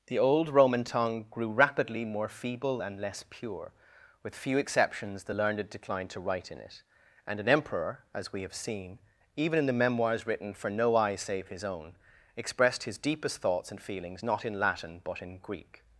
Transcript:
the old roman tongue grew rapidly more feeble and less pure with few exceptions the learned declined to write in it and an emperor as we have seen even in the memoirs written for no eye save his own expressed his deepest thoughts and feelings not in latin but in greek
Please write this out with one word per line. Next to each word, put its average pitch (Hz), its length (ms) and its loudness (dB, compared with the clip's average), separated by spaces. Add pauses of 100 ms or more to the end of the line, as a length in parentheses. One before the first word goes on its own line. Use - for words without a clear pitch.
the 120 120 0
old 147 300 4
roman 131 340 8
tongue 113 460 0
grew 113 200 -2
rapidly 117 560 4
more 107 220 -2
feeble 123 540 -4
and 98 200 -6
less 101 300 -6
pure 90 440 -10 (500)
with 107 100 -8
few 135 240 0
exceptions 104 680 2
the 104 100 -6
learned 104 380 0
declined 95 420 -6
to 101 100 -10
write 92 300 -4
in 69 80 -14
it - 240 -18 (440)
and 104 140 -4
an 101 80 0
emperor 113 640 2
as 98 180 -6
we 98 120 -4
have 92 120 -10
seen 95 440 -8 (360)
even 160 240 2
in 147 60 4
the 131 80 2
memoirs 117 540 2
written 104 260 -4
for 104 180 -6
no 113 240 2
eye 104 200 4
save 95 340 -6
his 95 160 -10
own 87 320 -8 (400)
expressed 123 460 2
his 107 160 -8
deepest 151 400 -2
thoughts 92 320 0
and 101 100 -10
feelings 90 420 -8
not 113 240 0
in 104 140 -4
latin 90 440 -2
but 87 180 -6
in 92 160 -12
greek - 480 -12 (140)